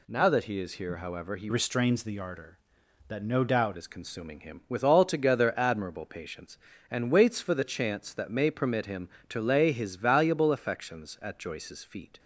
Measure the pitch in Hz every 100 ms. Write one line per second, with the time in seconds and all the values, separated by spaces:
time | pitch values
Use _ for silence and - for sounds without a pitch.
0 | - 120 185 135 107 98 90 - 90 87
1 | 90 87 85 98 104 113 - 127 123 120
2 | 110 101 92 85 82 87 _ _ _ _
3 | - 107 104 127 123 127 110 90 - 98
4 | 82 - 82 76 80 78 _ 120 135 165
5 | 185 160 131 123 117 117 127 110 95 80
6 | 80 87 78 - 90 - - - _ 120
7 | 120 170 226 - - 147 - - 117 104
8 | - - 85 120 151 - 127 113 101 95
9 | 90 - _ 120 110 139 165 120 104 92
10 | 117 139 160 156 156 139 - 92 - 80
11 | 78 - 104 - 87 78 - 78 - 101
12 | 82 -